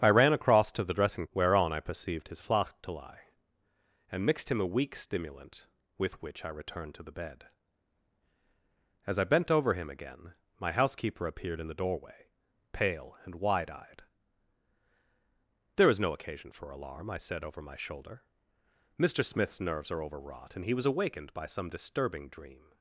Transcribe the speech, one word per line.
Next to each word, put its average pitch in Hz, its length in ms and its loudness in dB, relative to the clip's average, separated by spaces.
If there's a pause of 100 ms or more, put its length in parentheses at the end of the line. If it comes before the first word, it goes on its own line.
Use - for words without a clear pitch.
I 110 60 10
ran 127 240 8
across 113 380 6
to - 120 -2
the 90 120 -2
dressing 98 380 2
whereon 90 380 6
I 78 80 -2
perceived - 480 -6
his - 120 -12
flask - 420 0
to 92 100 -8
lie, 69 300 -12 (840)
and 92 160 -4
mixed 147 280 0
him 117 80 0
a 95 60 2
weak 120 280 0
stimulant 71 720 -8 (320)
with - 240 -2
which 76 220 -10
I 78 140 -6
returned 78 360 -10
to - 80 -16
the 80 160 -12
bed. 78 280 -10 (1600)
As 98 140 0
I 95 60 2
bent 151 260 4
over 143 240 4
him 85 160 -4
again, 69 440 -14 (260)
my 87 100 -2
housekeeper 110 560 0
appeared 82 340 -6
in 80 60 -6
the 80 80 -8
doorway, 90 520 -4 (460)
pale 82 520 -2
and 87 160 -14
wide 90 320 0
eyed. - 320 -18 (1700)
"There 190 140 8
is 104 80 4
no 90 160 2
occasion - 380 -12
for - 180 -12
alarm," 69 400 -10
I 87 80 -6
said 80 260 -6
over 76 180 -10
my 71 140 -14
shoulder; 76 460 -12 (720)
"Mister 156 280 2
Smith's - 360 0
nerves 80 300 -2
are 80 140 -2
overwrought 69 520 -10
and 92 100 -6
he 117 80 0
was 123 120 0
awakened 139 480 0
by 78 120 -6
some 90 220 -6
disturbing 82 600 -4
dream. 67 400 -18 (140)